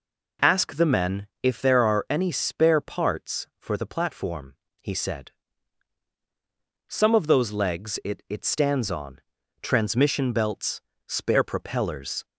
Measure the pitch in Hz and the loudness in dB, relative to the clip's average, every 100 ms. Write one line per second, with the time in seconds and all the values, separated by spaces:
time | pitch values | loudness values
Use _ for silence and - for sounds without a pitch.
0 | _ _ _ _ 147 185 - 139 165 107 | _ _ _ _ 2 2 -4 0 2 4
1 | 90 98 104 _ 127 - 135 127 113 104 | 2 -2 -8 _ -2 0 2 4 4 2
2 | - 151 185 - - - 160 156 - - | 0 -2 -2 -2 -6 2 4 4 0 -2
3 | 147 80 - - - _ - 104 107 - | -2 -2 -6 -10 -10 _ -4 -4 -4 -4
4 | 170 - 90 82 67 _ _ _ - 92 | -4 -4 -6 -6 -10 _ _ _ -8 -6
5 | - 73 65 _ _ _ _ _ _ _ | -4 -6 -10 _ _ _ _ _ _ _
6 | _ _ _ _ _ _ _ _ _ - | _ _ _ _ _ _ _ _ _ 0
7 | 220 220 151 139 113 104 95 85 107 - | 4 4 4 4 4 0 -2 -2 -6 -8
8 | 101 98 _ 104 - - 143 143 104 82 | -6 -8 _ -6 -4 0 2 2 -2 -4
9 | 69 67 _ _ _ _ - 123 107 117 | -6 -14 _ _ _ _ -2 0 2 2
10 | 143 - 131 117 107 - - - _ _ | 2 2 0 0 -2 -2 -8 -10 _ _
11 | _ - - 110 - 95 - 127 95 73 | _ -6 2 2 2 -4 -4 -2 -2 -4
12 | 69 - - | -8 -12 -12